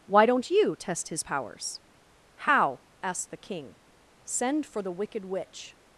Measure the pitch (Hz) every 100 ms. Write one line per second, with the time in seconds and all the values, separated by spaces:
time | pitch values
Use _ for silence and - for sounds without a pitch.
0 | - 202 220 254 - 381 294 156 - 170
1 | - 160 - 147 107 - - - _ _
2 | _ _ _ - - 269 156 123 _ _
3 | 190 180 - - - 185 127 - _ _
4 | _ _ - - 247 302 277 220 190 175
5 | 214 220 190 185 - - - - _